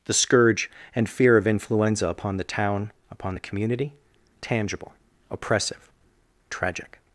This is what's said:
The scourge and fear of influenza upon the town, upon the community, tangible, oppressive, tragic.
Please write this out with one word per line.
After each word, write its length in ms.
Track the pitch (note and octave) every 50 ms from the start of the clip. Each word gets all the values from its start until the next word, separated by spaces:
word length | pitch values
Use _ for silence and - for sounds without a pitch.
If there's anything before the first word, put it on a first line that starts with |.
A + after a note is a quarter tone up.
| _
The 80 | - A2
scourge 560 | - - - - B2 A#2 A#2 G#2+ - - - - - - - -
and 140 | B2 A2+ -
fear 280 | - - C3 B2 A#2
of 100 | A2 F#2+
influenza 600 | A2 G#2+ G2+ - - A2+ G#2+ G#2+ G#2+ A2 G#2 G2+
upon 300 | E2+ E2+ - - G2+ G2
the 60 | F#2+ F#2
town, 480 | - - - G#2 G2+ G2+ G2+ G#2 G#2+ _ _ _ _
upon 240 | - _ - F#2+
the 80 | F#2 F#2
community, 520 | - - - G2+ G#2+ A2+ B2 B2 C#3+ D3 C#3+ _ _ _ _ _ _ _ _ _
tangible, 520 | - - B2+ A2+ G#2+ F#2+ F#2+ - - - _ _ _ _ _ _ _ _
oppressive, 580 | A2 - - - A2+ G2+ - - - - _ _ _ _ _ _ _ _ _ _ _ _ _ _
tragic. 500 | - - - F2+ F2 - D#2 - - _ _ _